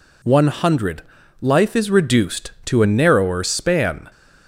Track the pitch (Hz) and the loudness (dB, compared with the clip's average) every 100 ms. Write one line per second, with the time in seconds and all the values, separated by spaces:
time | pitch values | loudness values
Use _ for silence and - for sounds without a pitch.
0 | _ _ 117 139 147 - 170 147 98 80 | _ _ 0 2 2 0 -2 0 -2 -8
1 | - _ _ _ 131 143 214 233 202 196 | -16 _ _ _ 0 2 2 -2 0 0
2 | 139 123 92 - - - - 123 104 104 | 2 0 0 -6 -14 -16 -2 2 2 2
3 | 170 120 92 90 92 - - 175 101 - | 0 0 0 -2 -4 -4 -2 -2 -2 -6
4 | - _ _ _ | -16 _ _ _